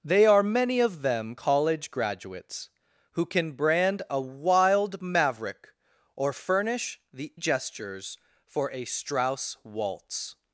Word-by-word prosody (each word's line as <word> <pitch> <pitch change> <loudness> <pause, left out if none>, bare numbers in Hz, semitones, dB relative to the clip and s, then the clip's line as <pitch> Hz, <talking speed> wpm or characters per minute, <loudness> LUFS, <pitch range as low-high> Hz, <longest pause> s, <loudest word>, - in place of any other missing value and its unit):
They 185 +7 +7
are 205 -2 +8
many 250 +4 +1
of 220 -11 +2
them 120 -4 -2
college 150 +5 +1
graduates, 95 -8 -6 0.4
who 170 - 0
can 170 -4 -1
brand 175 +8 +2
a 135 -1 -1
wild 185 +8 +3
Maverick 150 -11 -1 0.5
or 140 +1 -1
furnish 205 - -1
the 140 +4 -10
gestures 105 - -4 0.3
for 140 - -3
a 125 -1 -7
Strauss 130 +2 -2
waltz. 105 -5 -6
150 Hz, 120 wpm, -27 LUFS, 130-190 Hz, 0.5 s, are